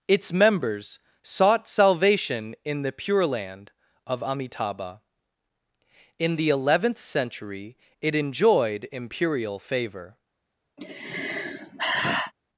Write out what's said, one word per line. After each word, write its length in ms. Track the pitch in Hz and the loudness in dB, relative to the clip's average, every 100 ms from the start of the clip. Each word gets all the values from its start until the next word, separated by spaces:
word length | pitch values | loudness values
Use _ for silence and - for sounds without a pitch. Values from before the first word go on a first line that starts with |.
| - | 2
Its 260 | 196 - | 0 2
members 640 | 180 214 196 123 104 101 - _ _ | 4 4 4 -2 -4 -10 -14 _ _
sought 460 | - - 190 226 - | -4 4 4 4 0
salvation 880 | - 196 170 196 202 - 120 110 113 | 6 6 6 4 4 0 -4 -6 -8
in 160 | 151 147 | -6 -4
the 100 | 139 | -4
Pure 360 | - - 202 165 | -6 0 2 2
Land 440 | 120 95 95 101 _ _ _ - | 0 -6 -12 -18 _ _ _ -6
of 160 | 123 | -4
Amitabha. 760 | 120 139 127 - 107 98 92 98 _ _ _ _ _ _ _ _ _ _ _ _ | -2 -4 -6 -4 -4 -4 -10 -12 _ _ _ _ _ _ _ _ _ _ _ _
In 180 | 165 | -2
the 140 | 160 156 | 2 2
eleventh 500 | 139 131 170 226 - | 2 4 4 2 -2
century 760 | - 151 123 - 104 98 104 - _ _ | -2 -2 -2 -6 -10 -10 -12 -18 _ _
it 140 | 156 | -2
enjoyed 760 | 151 147 127 220 180 113 104 117 | 0 -2 2 4 6 2 -2 -8
imperial 680 | 131 117 - 170 143 110 101 | -10 -10 -4 -2 0 -2 -6
favor. 600 | - 131 117 95 90 _ _ _ _ _ _ - - - - - - - - - - - - - - - - _ _ | -4 -4 -2 -8 -16 _ _ _ _ _ _ -20 -18 -16 -12 -10 -8 -8 -10 -12 -16 -6 -2 0 0 -2 -4 _ _